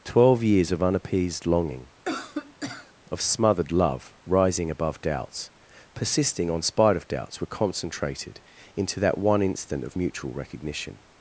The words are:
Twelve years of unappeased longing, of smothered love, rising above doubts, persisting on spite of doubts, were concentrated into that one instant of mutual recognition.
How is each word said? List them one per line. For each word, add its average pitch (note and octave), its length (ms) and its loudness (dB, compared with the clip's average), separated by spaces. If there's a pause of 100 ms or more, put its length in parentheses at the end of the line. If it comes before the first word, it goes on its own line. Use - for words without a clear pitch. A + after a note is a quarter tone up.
Twelve A#2+ 400 6
years F#2+ 280 4
of E2 100 0
unappeased F2+ 640 0
longing, D#2+ 420 0 (1200)
of - 120 -6
smothered F#2+ 500 2
love, D#2+ 420 0 (120)
rising F2+ 440 2
above D#2 300 -4
doubts, - 500 -6 (440)
persisting A2 560 -2
on E2 120 -2
spite G#2 360 4
of - 100 -8
doubts, - 320 -8
were - 80 -6
concentrated - 920 -6 (340)
into F#2+ 240 -4
that F#2+ 180 2
one G2+ 240 2
instant D2+ 440 -2
of C#2 100 -12
mutual D2+ 400 -4
recognition. C#2 680 -10 (200)